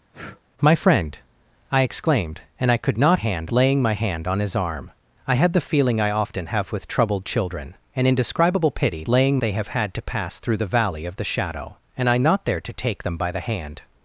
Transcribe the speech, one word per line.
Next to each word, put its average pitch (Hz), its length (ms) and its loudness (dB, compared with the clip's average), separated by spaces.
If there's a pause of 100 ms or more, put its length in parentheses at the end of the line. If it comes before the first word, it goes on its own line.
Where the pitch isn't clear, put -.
(640)
"My 160 120 6
friend!" 95 440 2 (520)
I 135 120 4
exclaimed, 92 580 0 (180)
and 123 140 2
I 117 60 2
could 107 180 -2
not 156 220 4
hand 95 380 -2
laying 135 300 4
my 113 100 2
hand 92 380 -2
on 98 100 0
his 104 160 -2
arm. 82 360 -4 (360)
I 127 80 2
had 170 160 2
the 180 80 2
feeling 127 400 0
I 104 100 2
often 104 360 -2
have 104 260 -2
with - 160 -6
troubled 104 380 0
children 87 500 -4 (220)
an 127 80 2
indescribable 160 680 2
pity 85 360 -2
laying 131 300 4
they 113 140 0
have 104 160 -2
had 110 260 -4
to - 80 -6
pass 101 380 -4
through 113 160 0
the 101 100 -2
valley 90 380 0
of 87 100 -6
the 101 100 -6
shadow, 80 540 -4 (180)
and 123 140 0
I 123 60 4
not 151 300 2
there 90 140 -2
to - 120 -10
take - 320 -4
them 85 160 -2
by 87 120 -2
the 87 100 -4
hand. 78 420 -6 (220)